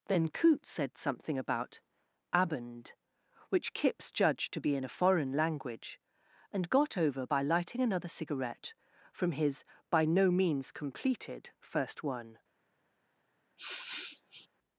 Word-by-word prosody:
Then 170 -5 +3
Coote 320 - +4
said 140 -4 -4
something 145 +1 -3
about 130 - -3 0.5
"Abend," 125 -10 0 0.6
which - - +1
Kipps - - 0
judged - - +2
to - - -3
be 145 - +1
in 135 -1 -2
a 130 - -8
foreign 180 -7 +3
language 145 -6 -2 0.5
and 180 -3 -2
got 285 -2 +4
over 140 -7 +1
by 140 +1 +1
lighting 175 - +1
another 190 -8 +1
cigarette 135 -7 -5 0.4
from 175 -1 0
his 145 -3 0 0.3
by 160 -2 +5
no 185 +4 +5
means 175 -7 +2
completed 185 - -4
first - - -3
one. 120 -6 -5
155 Hz, 120 wpm, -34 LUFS, 135-180 Hz, 0.6 s, by